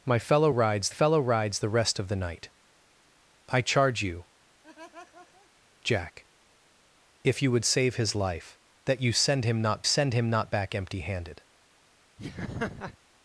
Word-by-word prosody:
My 125 -4 +2
fellow 150 +6 +4
rides 110 -8 +2
fellow 155 - +3
rides 110 -7 0
the 110 - -2
rest 115 -1 +1
of 100 -4 -6
the 105 - -2
night. 90 -4 -8 1.0
I 130 -1 +2
charge 130 -3 +3
you, 90 -2 -7 1.6
Jack, - - -3 1.0
if - - +1
you 135 -3 +2
would 120 -3 +2
save 130 -3 +3
his 115 -4 0
life, 95 -5 -5 0.3
that 135 -1 0
you 120 -2 +2
send 135 +3 +3
him 115 -1 0
not 105 -2 -1
send 145 -4 +3
him 120 -1 +1
not 110 -2 -1
back 105 0 -3
empty 100 -1 -6
handed. 90 -4 -9
115 Hz, 140 wpm, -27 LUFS, 100-130 Hz, 1.6 s, fellow